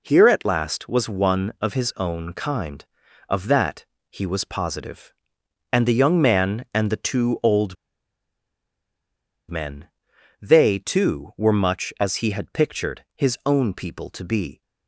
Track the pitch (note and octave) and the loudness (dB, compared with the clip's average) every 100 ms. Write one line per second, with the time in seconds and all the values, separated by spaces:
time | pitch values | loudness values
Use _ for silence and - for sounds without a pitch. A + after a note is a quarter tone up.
0 | - D3+ A3+ A3+ G#2 E2+ D#2 - - A#2+ | 4 6 6 6 0 -2 -2 -8 -2 -2
1 | A2+ F#2+ F#2+ F#2 G2 - G#2 C3 A#2+ - | -2 0 2 2 -2 -4 -4 -2 -4 -4
2 | F2+ E2 E2 F2 D3 C3+ D#2+ C#2+ - _ | -4 -4 -8 -8 -6 -4 -6 -10 -18 _
3 | _ _ - F#2+ G2 C#3 E2+ - _ _ | _ _ -4 -4 2 0 0 -6 _ _
4 | _ - F#2+ F#2+ - - E2+ D2+ B1 D2 | _ -6 -4 -4 -6 -6 -4 -6 -10 -14
5 | - _ _ _ _ _ _ B2 A#2 A#2+ | -20 _ _ _ _ _ _ 0 2 4
6 | C#3 F3 C#3 F#2+ F#2+ A2 - A2 G#2+ G#2+ | 4 4 4 4 2 -2 -4 -2 -2 -2
7 | - B2+ A#2+ B2 A2+ G#2 G#2 F2 _ _ | -2 -2 0 2 2 2 0 -6 _ _
8 | _ _ _ _ _ _ _ _ _ _ | _ _ _ _ _ _ _ _ _ _
9 | _ _ _ _ - E2 D2 C#2+ D#2+ _ | _ _ _ _ -10 -8 -6 -10 -16 _
10 | _ _ _ _ G2+ D#3+ B2 G2 - F#3+ | _ _ _ _ 4 6 6 0 -2 0
11 | F#3 D2 C#2+ - G#2+ G#2 F#2+ F#2 - - | 0 -2 -10 0 2 4 2 -2 -8 -4
12 | G2+ - A2+ G2+ E2+ - D3+ - D#2+ C2 | -4 -2 -4 -4 -8 -2 -2 -2 -8 -8
13 | _ _ C3+ - C#3+ C#3+ A#2+ - F2 D#2 | _ _ -2 -2 0 2 0 -4 -10 -8
14 | D#2+ - F2+ A2 D#2 - _ _ | -12 -10 -4 -4 -4 -10 _ _